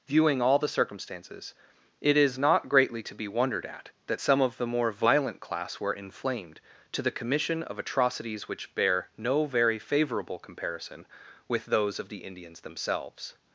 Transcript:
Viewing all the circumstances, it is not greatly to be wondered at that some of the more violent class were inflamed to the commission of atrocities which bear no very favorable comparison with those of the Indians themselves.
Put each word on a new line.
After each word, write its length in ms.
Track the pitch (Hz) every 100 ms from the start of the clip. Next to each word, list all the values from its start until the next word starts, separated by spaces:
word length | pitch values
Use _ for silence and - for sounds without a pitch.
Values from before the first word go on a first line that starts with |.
Viewing 360 | - 147 156 135
all 180 | 123 139
the 80 | 143
circumstances, 840 | 143 120 101 - 92 - - - - - _ _ _
it 180 | 147 147
is 220 | 139 123
not 320 | 143 175 131
greatly 320 | 139 131 113
to 100 | -
be 140 | 107 104
wondered 380 | 110 127 101 -
at 240 | - - _ -
that 160 | 110
some 220 | - 139
of 160 | 127 -
the 100 | 120
more 240 | 120 117
violent 480 | 101 113 143 135 -
class 400 | - 85 90 -
were 140 | 101
inflamed 680 | 101 98 - 131 123 85 78 _ - _
to 100 | -
the 100 | 127
commission 520 | - 120 143 - 165
of 160 | - 104
atrocities 680 | - - 123 - 117 107 -
which 260 | 98 - -
bear 340 | 98 92 - -
no 280 | 117 143 151
very 340 | 127 117 110
favorable 580 | - 143 151 113 92 90
comparison 680 | - 87 90 82 - 76 - - - - _
with 180 | 117 -
those 320 | 110 104 101
of 120 | 101
the 80 | 104
Indians 440 | 95 90 85 82
themselves. 760 | 80 82 - 90 71 - - - _